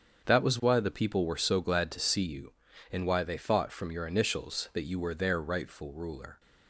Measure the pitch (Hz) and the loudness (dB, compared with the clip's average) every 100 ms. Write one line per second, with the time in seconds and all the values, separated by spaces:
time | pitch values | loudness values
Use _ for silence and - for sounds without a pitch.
0 | _ _ - 123 127 120 120 123 101 - | _ _ 4 6 6 2 4 4 2 0
1 | 107 98 82 82 - 95 87 87 82 - | 0 2 0 0 2 2 2 2 0 -2
2 | - - 90 71 - _ _ - - 95 | -2 0 -2 -4 -12 _ _ -20 -8 -4
3 | 90 90 87 87 - 107 - - 87 82 | 0 0 0 -6 2 2 2 -6 -6 -6
4 | 82 95 107 - 76 - - 87 76 90 | -2 0 0 -2 -4 -8 -4 -6 -4 -2
5 | 85 82 95 87 78 90 69 - 73 73 | -2 0 0 0 0 -4 -4 -10 -12 -8
6 | 82 71 - - _ _ | -8 -8 -12 -18 _ _